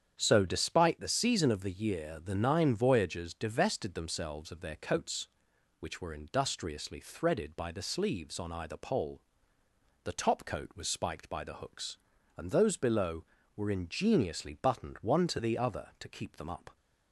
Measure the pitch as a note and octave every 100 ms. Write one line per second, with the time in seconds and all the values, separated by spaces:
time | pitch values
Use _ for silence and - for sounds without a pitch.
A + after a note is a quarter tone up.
0 | _ - - A2 F2+ F2+ - E3 E3+ -
1 | - - A#3 A#3 D3 G2+ G2 F#2 G#2+ F2
2 | D2+ D#2+ F2 G2 A#2+ D#3+ D#3 G#2 - B2
3 | F2+ F2 E2+ - A2 A#2 G#3 - G#2+ F2
4 | E2 - D#2+ D2+ D#2 E2+ E2+ D2+ - E3+
5 | - - - _ _ _ _ _ D#2+ -
6 | E2+ D2+ D2+ C3 C#3 - F2+ D2 - D2+
7 | - - E3 D#3+ D2 E2 E2+ E2+ - -
8 | G#3 G#2 D#2 - E2+ E2+ D#2+ D#2 - C3+
9 | D2+ C#2 _ _ _ _ _ _ _ _
10 | - - - - - D#2 C2 - D#2 -
11 | F2+ D#2+ - E2 D2+ C#2+ - - - -
12 | _ _ _ - F2 D3 G#3+ F3 B2+ A2
13 | F2+ D#2+ - _ _ - G#2 G2 E2+ -
14 | G3+ G#3 F2+ D2 D2 D2 C3 A#2+ D2 C2+
15 | G2 D#3 F3 - A2+ A2+ B2 F2+ - _
16 | - - - - D#2 F2 - _ _ _
17 | _